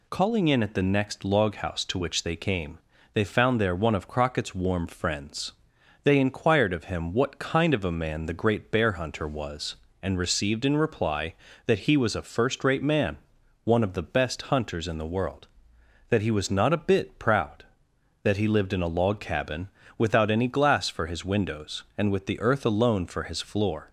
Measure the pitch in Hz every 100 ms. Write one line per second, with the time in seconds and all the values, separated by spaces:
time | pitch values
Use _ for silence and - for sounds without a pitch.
0 | _ - 196 233 160 135 104 98 92 101
1 | 104 - 98 101 107 101 80 - - 95
2 | 85 - - 82 - 92 76 78 _ _
3 | _ - 101 - 123 123 98 90 113 101
4 | - - 123 - - 92 90 90 82 -
5 | 87 73 71 - - _ _ _ _ _
6 | 147 143 131 - 165 160 104 85 - 87
7 | 85 101 139 - - 165 170 123 95 82
8 | 80 78 80 87 110 101 - 107 113 87
9 | 78 - 78 76 73 73 - - _ _
10 | 98 92 90 - 101 110 135 147 156 -
11 | 82 76 80 - - - - 107 - 147
12 | 113 87 - - 123 - 135 135 143 151
13 | 101 71 _ _ _ _ - 117 104 92
14 | 78 131 123 - - 135 107 87 85 80
15 | 78 90 82 - - _ _ _ _ _
16 | _ 117 110 107 95 98 120 165 - 190
17 | - - - 107 73 - - _ _ _
18 | _ _ 107 101 107 107 95 98 85 85
19 | 95 104 - 76 71 78 98 _ - -
20 | 113 117 107 110 123 139 147 117 - -
21 | 82 85 92 101 85 76 76 - - -
22 | 104 98 - 95 110 135 120 104 120 104
23 | 87 85 78 82 - 101 104 78 -